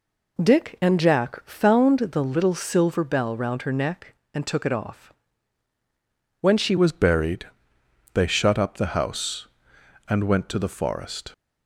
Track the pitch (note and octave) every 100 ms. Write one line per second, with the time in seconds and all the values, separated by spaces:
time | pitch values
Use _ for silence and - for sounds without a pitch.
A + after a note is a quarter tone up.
0 | _ _ _ - F3 D4 - - F3+ F#3
1 | E3 C#3+ A#2+ - - - G#3+ A3+ C4+ C4+
2 | G#3+ D3+ C3+ C#3+ F#3 F3 - F3+ E3+ E3+
3 | D3 C#3 A#2 A2+ A#2+ B2 C#3+ C3 C#3+ F3+
4 | - _ _ D3 C#3+ D3 C#3 A#2 - -
5 | _ _ _ _ _ _ _ _ _ _
6 | _ _ _ _ F#3 G#3+ - F#3 F3 -
7 | F2+ E2 D#2+ F#2+ - _ _ _ _ _
8 | _ - F2 - G#2 G#2 G2 - F#2 -
9 | B1+ - - - - _ _ _ _ _
10 | - G#2 G2+ G2 - G#2+ F#2+ - C2 G1+
11 | - - - - _ _